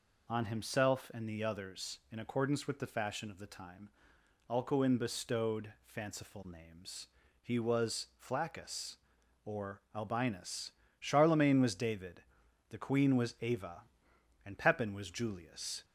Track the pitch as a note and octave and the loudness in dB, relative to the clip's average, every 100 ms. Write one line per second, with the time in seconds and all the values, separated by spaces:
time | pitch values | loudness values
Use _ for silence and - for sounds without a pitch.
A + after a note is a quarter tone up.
0 | _ _ - A#2 A2 A2+ - C#3 C3 C3 | _ _ -2 -2 0 -4 0 4 4 4
1 | - A2+ A2 G#2+ A2 G2+ F#2+ F#2 - - | -4 -8 -6 -2 -2 -4 -10 -10 -12 -12
2 | _ A2 A2 C3+ C3+ C#3+ - - B2 - | _ -12 -4 -2 0 0 -2 -6 -6 -4
3 | G#2 - A2 F2+ G2+ - F2+ F#2 G#2 _ | -4 -6 -10 -12 -16 -14 -16 -16 -20 _
4 | _ _ _ _ - A#2+ A#2+ C#3+ C3 B2 | _ _ _ _ -2 -2 2 4 4 4
5 | A#2 - - A#2 A2+ A2 G#2+ - _ - | 2 -4 -2 0 0 -2 -8 -18 _ -10
6 | G#2 - - G#2 F#2 E2 E2 E2 F#2 - | -10 -10 -14 -14 -14 -16 -18 -20 -16 -16
7 | - _ _ _ - A#2+ A2+ A#2 A2+ - | -16 _ _ _ -2 0 2 2 2 -2
8 | - _ - C3 D#3+ - D#2+ - - - | -8 _ -6 -4 -4 -8 -10 -10 -10 -14
9 | _ _ _ _ G#2+ G#2 G2 G2+ _ G#2+ | _ _ _ _ -8 -6 -6 -10 _ -8
10 | G#2 A2+ B2+ F#2 - - - _ _ _ | -4 0 0 -2 -10 -10 -12 _ _ _
11 | - C#3+ D#3+ D#3 C#3+ C3+ B2+ G#2 A#2 G#2 | 2 6 8 8 8 8 6 2 -2 -2
12 | F2+ - _ _ _ _ _ G#2+ - C#3 | -8 -16 _ _ _ _ _ -12 0 4
13 | C#3 B2+ A#2+ - A#2 A#2 F#2+ F2 - _ | 6 6 2 -2 -2 -2 -4 -14 -20 _
14 | _ _ _ _ G2+ G2 D#3+ D#3+ A2 G2+ | _ _ _ _ -14 2 2 4 -2 -4
15 | G2 F2 A#2 F#2 D2+ A#1 - - - | -8 -4 -6 -6 -14 -12 -10 -10 -12